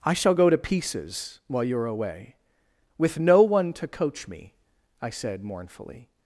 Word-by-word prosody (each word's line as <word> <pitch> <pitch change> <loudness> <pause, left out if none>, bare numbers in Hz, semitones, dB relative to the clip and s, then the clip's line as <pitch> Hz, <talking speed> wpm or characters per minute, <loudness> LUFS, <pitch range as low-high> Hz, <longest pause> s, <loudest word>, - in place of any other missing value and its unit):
I 155 +2 +1
shall 190 +1 +4
go 180 -1 +6
to 160 - +5
pieces 185 0 -6
while 125 -2 -3
you're 120 -1 -2
away, 110 -2 -8 0.6
with 160 0 -1
no 180 +5 +8
one 200 -5 +1
to 165 - -9
coach 145 0 -5
me," - - -18 0.4
I - - -8
said 95 +1 -8
mournfully. 90 -3 -14
160 Hz, 165 wpm, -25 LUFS, 115-180 Hz, 0.6 s, no